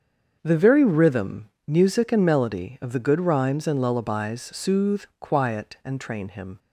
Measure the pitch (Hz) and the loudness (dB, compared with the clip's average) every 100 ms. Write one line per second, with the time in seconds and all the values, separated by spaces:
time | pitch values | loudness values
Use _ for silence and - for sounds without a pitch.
0 | _ _ _ _ 151 160 202 285 262 151 | _ _ _ _ -2 4 6 6 4 4
1 | 165 123 101 104 110 _ - 156 190 233 | 4 2 -4 -10 -16 _ -2 2 2 2
2 | 226 220 175 147 117 101 92 123 123 127 | 0 2 4 2 0 -4 -10 -10 -6 -2
3 | 123 156 180 143 131 147 156 143 123 120 | 0 0 2 0 0 -2 -2 -2 0 -2
4 | 110 107 107 120 - - - 190 202 202 | -2 -4 -4 -8 -12 -8 -2 0 0 -4
5 | - _ - 147 127 107 - - 131 135 | -8 _ -4 -2 0 -4 -10 -14 -10 -10
6 | - 110 92 98 95 98 _ | -8 -10 -8 -12 -14 -16 _